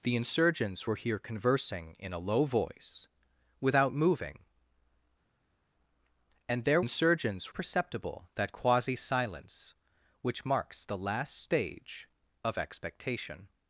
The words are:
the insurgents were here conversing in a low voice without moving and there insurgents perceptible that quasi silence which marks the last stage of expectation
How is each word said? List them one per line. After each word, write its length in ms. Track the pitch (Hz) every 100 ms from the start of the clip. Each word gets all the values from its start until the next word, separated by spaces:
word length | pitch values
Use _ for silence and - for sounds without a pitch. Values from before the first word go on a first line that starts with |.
the 120 | 123
insurgents 720 | 120 123 - 170 160 107 92
were 100 | -
here 240 | 107 120 107
conversing 760 | - 110 120 135 - 92 80 -
in 140 | 95
a 60 | 87
low 260 | 90 113
voice 640 | 147 120 82 - - - - _ _ _ _ _
without 320 | 135 139 135
moving 540 | 127 165 151 73 - _ _ _ _ _ _ _ _ _ _ _ _ _ _ _ _ _ _ _ _ -
and 160 | 123
there 160 | 120 156
insurgents 720 | 120 - 160 170 117 95 -
perceptible 800 | - - 180 - 113 87 - 85 -
that 160 | 101
quasi 420 | - 123 123 123
silence 800 | 127 - 127 120 78 - - - _ _ _ _ _
which 220 | 123 -
marks 400 | 131 131 - -
the 140 | - 98
last 380 | 98 110 143 -
stage 720 | - 156 95 - - - - _ _ _
of 120 | 117 95
expectation 920 | 82 - 85 _ - 120 - 80 101 _